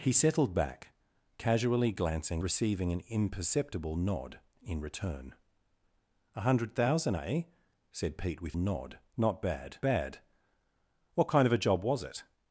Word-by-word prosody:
He 130 - +3
settled 155 - +5
back, 75 -7 -2 0.4
casually 120 +1 +3
glancing 80 -3 -2
receiving 95 -1 0
an 85 - -3
imperceptible 95 - -1
nod 90 +2 -3 0.2
in 80 -2 -6
return. 70 -3 -7 1.0
"A - - -6
hundred 120 -3 +2
thousand, 145 +7 +3
eh?" 165 +4 -1 0.5
said - - -4
Pete 85 -3 -5
with 85 -1 -7
nod. 90 +3 -3
"Not 110 -5 +2
bad, 70 -8 -4
bad. - - 0 1.0
What - - +3
kind 140 -4 +7
of 120 - +2
a 120 - +3
job 95 -2 +3
was 135 +2 +1
it?" - - -10
95 Hz, 140 wpm, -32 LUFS, 85-120 Hz, 1.0 s, kind